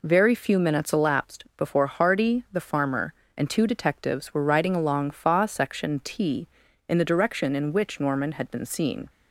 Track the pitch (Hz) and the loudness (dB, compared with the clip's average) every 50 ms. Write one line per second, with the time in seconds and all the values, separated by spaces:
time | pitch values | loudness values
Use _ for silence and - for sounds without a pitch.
0 | - 156 170 180 202 233 240 - - - 202 185 175 160 151 147 156 - - 151 | 2 4 4 6 6 4 2 0 2 2 2 2 4 2 0 0 0 0 0 2
1 | 151 151 143 135 - _ - - - _ _ - - - - 147 139 135 - - | 2 4 2 0 -2 _ -20 -20 -20 _ _ -6 -6 0 2 0 0 0 2 2
2 | 170 180 190 190 226 226 240 247 - _ 190 180 - - - 147 143 139 131 113 | 2 2 4 2 2 0 0 -2 -4 _ -6 -6 -6 -2 -2 0 0 0 -2 -4
3 | 85 151 _ _ _ _ _ - 147 139 - - 220 220 240 - - 156 - _ | -4 -6 _ _ _ _ _ -4 -4 -2 2 0 0 0 0 -2 -2 -2 -2 _
4 | - 135 139 135 - - _ 151 143 147 147 156 165 185 185 175 160 147 143 143 | -4 -4 -4 -4 -6 -6 _ -2 2 2 2 2 2 2 0 0 0 0 0 0
5 | 143 147 - - - 160 170 185 214 208 - - 135 - - - - 151 151 139 | -2 -4 -6 -2 0 2 2 2 0 -2 -2 -4 -4 -4 -4 -6 -4 -4 -4 -4
6 | _ - - - 208 156 127 - 165 _ _ _ _ _ _ _ _ - 170 170 | _ -10 -6 -4 -2 -2 -2 -4 -6 _ _ _ _ _ _ _ _ -2 0 0
7 | 170 165 170 170 202 233 - - 170 135 139 139 147 147 147 202 208 - - - | 2 2 2 2 2 0 0 -4 -2 -2 0 -2 -2 0 0 -2 -2 -2 -4 -2
8 | 143 139 135 139 139 151 147 - 127 - - 120 120 - - - 170 127 - - | 0 0 0 0 -2 -4 -4 -6 -8 -8 -6 -8 -8 -6 -4 -2 -2 -2 -2 -6
9 | - - _ _ _ _ | -10 -14 _ _ _ _